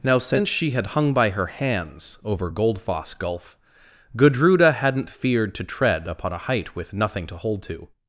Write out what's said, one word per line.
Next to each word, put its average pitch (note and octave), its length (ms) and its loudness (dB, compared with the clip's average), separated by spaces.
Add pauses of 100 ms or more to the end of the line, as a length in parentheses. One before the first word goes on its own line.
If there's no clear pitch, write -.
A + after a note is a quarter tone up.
Now C3 140 4
since G3+ 320 2
she D#3+ 220 -2
had A#2+ 160 -2
hung D3 260 2
by A#2+ 160 4
her F#2 180 -2
hands F#2 760 -4
over F#2 280 -2
Goldfoss F#2 680 -2
gulf, F2 400 -8 (580)
Gudruda D3+ 580 6
hadn't C3 360 -2
feared A2+ 460 0
to - 80 -6
tread F2 440 0
upon E2+ 240 -6
a F2 60 -8
height A2+ 360 -4
with F2 200 -10
nothing G2 340 -2
to F2 100 -12
hold G#2 260 -4
to. D#2+ 260 -12 (180)